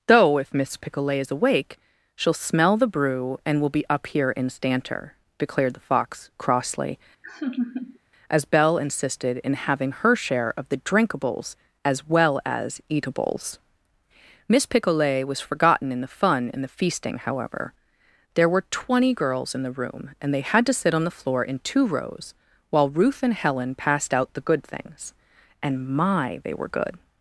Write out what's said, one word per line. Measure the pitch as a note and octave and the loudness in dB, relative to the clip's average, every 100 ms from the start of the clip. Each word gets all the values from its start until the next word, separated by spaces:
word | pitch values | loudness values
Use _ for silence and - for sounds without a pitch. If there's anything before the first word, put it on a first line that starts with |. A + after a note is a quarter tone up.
| - | 8
"Though, | A#3 E3+ D3 | 8 8 4
if | C3+ | 0
Miss | C#3 C3+ - | -2 -4 -6
Picolet | - - C#3+ C#3 | -8 -4 -2 -2
is | C3+ | -4
awake | C#3 B3 F3 - - _ _ _ | 0 2 2 -2 -18 _ _ _
she'll | - E3+ | -2 -2
smell | D#3+ - E3 E3+ | -2 0 4 4
the | G#3+ B3 | 4 0
brew | D#3+ C#3 B2+ B2+ C3 | 2 0 0 -4 -4
and | - D3 | -2 0
will | D3 | 2
be | D3+ - | 0 0
up | D3 - | -2 0
here | D3+ C3 | 0 0
instanter," | B2+ B2+ - C3 B2+ - - D3 _ _ _ | 0 -4 -2 -2 -2 -4 -10 -10 _ _ _
declared | D3 - C3 | -4 0 -2
the | - _ | -2 _
Fox, | B2+ A#2 - - - | 0 0 -10 -20 -6
crossly, | - B2 - - C#3 C#3 _ _ - - C#4 B3+ A#3+ - - - _ _ _ | 0 0 0 -6 -6 -8 _ _ -20 -8 -6 -4 -4 -6 -12 -18 _ _ _
as | D#3 | -2
Belle | - D#3 D#3 E3 | 2 4 4 2
insisted | C#3+ - C3+ - B2+ B2 | -2 -4 -6 -4 -4 -2
in | C3+ | -4
having | C#3 - C3+ C3+ | -2 -2 -2 -2
her | - A3+ A#3+ | 0 2 2
share | - B2 A#2 - | 0 -2 -2 -4
of | C3+ | -4
the | C3+ | -6
drinkables | - G3+ A3+ - C3 - - - _ _ | 0 2 2 0 -4 -4 -8 -16 _ _
as | C#3+ C3+ D3+ | -2 -2 2
well | E3 D#3+ C3+ C3 | 4 4 2 -4
as | A#2+ A2 - _ | -4 -6 -10 _
eatables. | D3+ C3+ - G1+ - - - _ _ _ _ _ _ - _ - | -4 -2 -4 -2 -4 -8 -14 _ _ _ _ _ _ -20 _ 2
Miss | A#3+ | 2
Picolet | - B3 F#3+ D#3 D3 C3+ C3+ | 4 0 2 2 2 0 -2
was | C#3 | -6
forgotten | - D3 E3 - C3+ | -6 2 4 4 0
in | B2 | -6
the | B2+ | -8
fun | - F#3+ C#3 A#2+ | 0 2 2 -2
and | - | -6
the | C3 | -10
feasting, | - F3+ - - - | -2 -2 -2 -8 -6
however. | - C3 A2+ - - _ _ _ _ _ _ | -6 -6 -6 -8 -10 _ _ _ _ _ _
There | - E3+ | 2 4
were | F#3 - | 2 -2
twenty | - - B3 B3+ | -10 0 2 2
girls | B3 C#3 C3 - | 0 -2 -2 -4
in | C3 | -6
the | C3 | -6
room, | C3 B2 - C3+ - | -6 -6 -8 -16 -6
and | C#3+ | -2
they | C#3 | -2
had | C#3 A3 | 2 4
to | B3 | 4
sit | B3+ E3+ | 2 2
on | D#3+ | 2
the | E3 | -2
floor | - - B2+ | -4 -4 -2
in | - C3+ | -2 -6
two | - C4+ B3+ | -2 0 2
rows | D3 A#1+ - - _ _ _ _ | 0 -6 -12 -18 _ _ _ _
while | D#3 C#3 | 2 4
Ruth | D3+ A#3+ - | 4 2 2
and | B3 | -2
Helen | G#3+ D#3+ C3 B2+ | 0 0 0 -4
passed | C3 - C#3+ - | -2 0 0 2
out | C3 C3+ | 0 0
the | - | -4
good | - D#3 | 0 -2
things. | - - - D#3 - _ _ _ _ _ | -2 -12 -12 -18 -20 _ _ _ _ _
And | D3 C3 C3 | -4 -4 -2
my! | C3+ F#3 F#3+ B2 D#2+ | 0 2 0 -2 -6
they | - | -8
were | D2 - | -6 -4
good! | - - - _ _ | -4 -4 -6 _ _